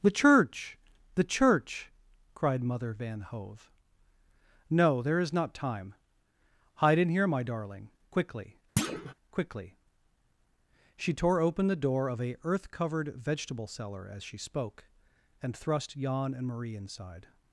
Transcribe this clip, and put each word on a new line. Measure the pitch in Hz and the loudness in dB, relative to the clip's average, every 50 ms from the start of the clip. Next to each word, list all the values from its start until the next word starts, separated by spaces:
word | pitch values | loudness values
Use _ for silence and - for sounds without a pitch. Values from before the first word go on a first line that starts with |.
| - | 6
"The | 202 | 4
church! | 196 - - 285 285 262 170 - - - - - - _ _ - - _ - - - | 4 8 8 10 10 10 8 4 -2 -12 -14 -14 -16 _ _ -20 -20 _ -20 -4 0
the | 185 180 | 0 0
church!" | - - - 269 262 214 143 - - - - - - _ _ _ _ - _ _ _ _ | 0 2 4 6 6 6 4 2 -4 -14 -14 -14 -16 _ _ _ _ -20 _ _ _ _
cried | - - 143 131 127 123 | 0 0 0 2 2 0
Mother | 120 123 120 123 117 110 | -2 -2 -2 -4 -6 -6
Van | 104 120 113 110 107 | -6 -8 -8 -6 -8
Hove. | 101 - - 110 98 101 104 107 - _ _ _ _ _ _ _ _ _ _ _ _ _ _ _ _ _ _ _ _ | -10 -10 -10 -10 -10 -12 -14 -18 -20 _ _ _ _ _ _ _ _ _ _ _ _ _ _ _ _ _ _ _ _
"No, | _ 156 170 170 160 135 123 120 | _ 4 6 6 6 4 2 0
there | 143 160 175 | 0 0 0
is | 180 147 | 0 0
not | 160 175 165 - _ | 0 -2 -2 -2 _
time. | - - 131 113 101 95 98 101 _ _ _ _ _ _ _ _ _ _ _ _ _ _ _ _ | -6 -6 -4 -4 -6 -8 -12 -16 _ _ _ _ _ _ _ _ _ _ _ _ _ _ _ _
Hide | - 156 151 156 | 4 4 6 6
in | 165 180 170 | 6 4 4
here, | 165 190 196 | 4 2 2
my | 185 147 127 123 | 2 2 0 -2
darling. | 117 120 110 107 98 98 98 104 110 _ _ _ _ | -4 -6 -6 -6 -10 -12 -14 -16 -18 _ _ _ _
Quickly! | - 185 180 - - 113 95 101 - _ _ _ _ - - - - - - 139 - _ _ _ | -2 -2 0 0 -6 -10 -12 -12 -18 _ _ _ _ 0 0 0 -6 -8 -10 -14 -18 _ _ _
Quickly!" | - - - - - 107 92 90 _ _ _ _ _ _ _ _ _ _ _ _ _ _ _ _ _ _ _ _ _ _ _ _ _ | -4 -4 -4 -4 -8 -12 -12 -12 _ _ _ _ _ _ _ _ _ _ _ _ _ _ _ _ _ _ _ _ _ _ _ _ _
She | - - 180 156 | -6 -4 -4 -2
tore | - 170 175 185 170 | 0 2 2 2 4
open | 160 170 160 - 190 196 | 2 0 0 0 0 0
the | 196 | 0
door | 156 139 135 127 131 135 131 | 0 0 0 0 0 -2 -2
of | 123 113 | -4 -4
a | 123 123 123 - | -6 -6 -6 -6
earth | - 160 185 190 - - | -4 -2 -2 -2 -4 -10
covered | - - 170 160 156 160 151 147 - | -6 -4 -4 -2 -2 -4 -4 -6 -8
vegetable | 127 113 147 156 147 - - 135 117 110 101 | -6 -4 -4 -4 -4 -4 -8 -8 -8 -8 -10
cellar | - - 113 101 101 95 92 98 | -10 -10 -10 -10 -10 -10 -12 -12
as | 101 101 - | -12 -12 -12
she | - - 104 | -14 -14 -14
spoke, | - - - 147 123 107 _ - - _ _ _ _ _ _ _ _ _ _ _ - | -14 -8 -6 -6 -6 -6 _ -16 -20 _ _ _ _ _ _ _ _ _ _ _ -8
and | 127 113 | -8 -8
thrust | - - 160 156 147 - - - | -6 -4 -2 -2 -2 -4 -8 -8
Jan | 143 135 135 131 135 135 135 131 | -6 -4 -2 -2 -2 -4 -4 -6
and | 123 127 | -6 -6
Marie | 123 120 117 120 117 110 | -6 -6 -6 -8 -8 -10
inside. | 104 98 95 - - 98 90 87 87 104 - _ _ _ _ | -10 -12 -12 -12 -14 -14 -14 -14 -18 -20 -20 _ _ _ _